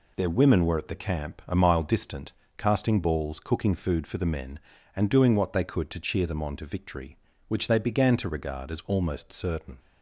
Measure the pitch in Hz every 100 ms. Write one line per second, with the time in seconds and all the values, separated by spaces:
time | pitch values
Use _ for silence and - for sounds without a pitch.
0 | _ - 90 90 143 98 85 80 - 80
1 | - 85 76 - - 90 90 85 80 107
2 | - 69 71 _ _ - 104 104 - 107
3 | 82 80 78 78 - 123 107 90 - 85
4 | - 87 87 76 65 71 _ _ _ -
5 | 101 135 131 107 95 95 87 92 78 85
6 | - 95 85 78 73 71 73 98 - 69
7 | 67 - _ _ _ 107 - 113 110 110
8 | 131 120 87 76 71 67 67 80 - 98
9 | 85 71 - - 90 80 - 62 _ _